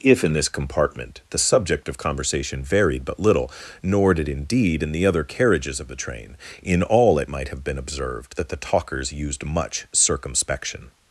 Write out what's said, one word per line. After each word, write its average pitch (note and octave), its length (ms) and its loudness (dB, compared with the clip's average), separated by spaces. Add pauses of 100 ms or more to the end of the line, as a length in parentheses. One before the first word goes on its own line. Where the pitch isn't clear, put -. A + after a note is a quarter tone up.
If C3 200 6
in D#2+ 100 2
this D2+ 160 0
compartment C#2 800 -2
the - 80 -4
subject E2+ 500 2
of C#2 100 -8
conversation C#2 640 -4
varied C#2+ 420 0
but - 140 -8
little E2+ 320 4 (300)
nor F#2+ 320 4
did D2+ 160 0
indeed, D#2+ 520 0
in D2+ 100 -2
the E2 140 0
other E2 180 4
carriages D#2+ 560 0
of C2+ 80 -12
the C2+ 80 -12
train A1 420 -12 (240)
in F2+ 220 2
all G#2+ 360 6
it C2+ 100 -4
might C#2 220 -6
have C2+ 140 -10
been C#2 160 -4
observed C2 580 -8
that E2 120 -6
the - 80 -6
talkers C2+ 540 -2
used D2 320 -6
much D2 500 -4
circumspection. - 960 -2 (200)